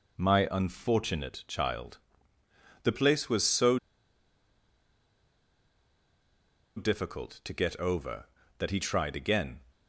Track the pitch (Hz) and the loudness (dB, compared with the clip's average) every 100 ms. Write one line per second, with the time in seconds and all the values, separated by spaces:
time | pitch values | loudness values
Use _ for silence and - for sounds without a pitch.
0 | _ - 92 98 95 95 92 - - 113 | _ -2 4 4 4 0 -2 -2 0 0
1 | - 82 65 - - - 67 60 62 - | 2 -4 -4 -10 -10 -4 -2 -2 -10 -18
2 | _ _ _ _ _ _ - - 120 - | _ _ _ _ _ _ -20 -4 -2 2
3 | 139 147 - 110 - - 123 127 _ _ | 4 4 2 0 2 4 4 4 _ _
4 | _ _ _ _ _ _ _ _ _ _ | _ _ _ _ _ _ _ _ _ _
5 | _ _ _ _ _ _ _ _ _ _ | _ _ _ _ _ _ _ _ _ _
6 | _ _ _ _ _ _ _ - 95 101 | _ _ _ _ _ _ _ -2 0 0
7 | 90 - 62 - - - 87 - 90 90 | -2 -6 -10 -12 -12 -2 -2 0 -2 -2
8 | 65 53 - _ _ _ - 95 - 95 | -4 -10 -12 _ _ _ -4 -2 0 0
9 | 73 71 71 107 71 64 - _ | 0 -4 0 0 0 -10 -20 _